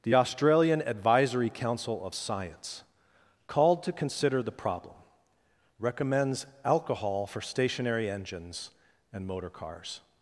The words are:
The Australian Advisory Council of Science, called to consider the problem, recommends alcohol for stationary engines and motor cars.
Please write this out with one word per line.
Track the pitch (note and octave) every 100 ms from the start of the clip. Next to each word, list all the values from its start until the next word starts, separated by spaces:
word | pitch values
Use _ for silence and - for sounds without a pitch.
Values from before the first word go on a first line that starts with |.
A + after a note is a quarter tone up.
The | A2+
Australian | B2+ A#2+ - D3 D#3 E3 D#3
Advisory | D3 A2 A2 B2 C3+ B2 A#2
Council | - A#2+ A#2 - G#2+ F#2
of |
Science, | - - G2+ F2+ D#2+ - - _ _ _ _ _ _ -
called | D3+ D#3+ E3+
to | F3
consider | F3 C#3+ - C#3+ C3
the | A#2
problem, | - A2 F2+ - - - _ _ _ _ _ _ _
recommends | A#2 - C3+ C3+ C3+ B2+ - -
alcohol | - D#3+ D#3+ A#2 G#2 G2 G2+
for | A2+
stationary | - - B2+ - B2 A2+ G#2+
engines | G2 F#2+ F2+ E2+ F2 - _ _ _ _
and | G#2 F#2+
motor | F#2 F2+
cars. | - E2 E2+ - - _ _